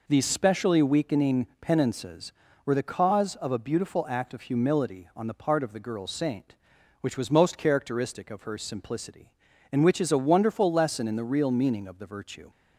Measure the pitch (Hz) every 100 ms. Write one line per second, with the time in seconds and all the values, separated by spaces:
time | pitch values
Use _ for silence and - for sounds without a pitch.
0 | - 143 123 - 190 185 190 165 139 147
1 | 151 147 139 131 120 _ - 165 127 -
2 | 90 82 - _ _ _ - 139 - -
3 | 180 208 196 - 143 123 113 160 190 180
4 | 151 123 131 120 - 123 127 151 117 92
5 | 87 - 113 110 - 151 120 107 110 110
6 | 92 - 165 101 - _ _ _ _ _
7 | 131 - 113 151 175 - 160 139 - 117
8 | 123 - 92 104 - 107 - 104 - 117
9 | - 80 - _ _ _ _ 139 165 -
10 | 165 147 135 175 214 - 185 165 160 -
11 | 110 110 117 143 139 123 135 107 95 90
12 | 101 101 - - - _ _